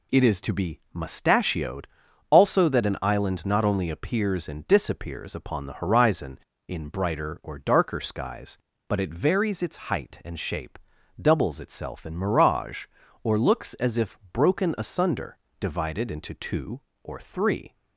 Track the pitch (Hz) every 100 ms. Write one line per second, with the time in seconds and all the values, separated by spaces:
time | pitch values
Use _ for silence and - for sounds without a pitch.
0 | _ 131 123 104 - 95 90 71 _ 85
1 | 80 - 160 220 - 85 67 67 - _
2 | _ _ _ 160 202 - 170 127 104 98
3 | 101 104 101 92 98 104 107 98 87 78
4 | - 117 101 92 82 73 - 202 - -
5 | 80 62 52 85 - 76 69 65 85 113
6 | 120 95 67 65 _ _ - 87 73 95
7 | 90 78 76 80 - 71 110 135 170 78
8 | - - 64 58 - - _ _ _ 95
9 | 90 85 135 190 214 190 175 - - 87
10 | 64 - - 82 - 82 62 - _ _
11 | _ - 143 160 98 71 71 - 67 58
12 | 80 82 98 123 156 67 55 - - _
13 | _ _ 113 107 135 220 - - 123 113
14 | 107 - - - 160 185 175 - 110 -
15 | 185 135 - - _ _ 95 78 80 80
16 | 117 78 - 80 - 78 65 123 _ _
17 | - 135 - 180 214 95 - _ _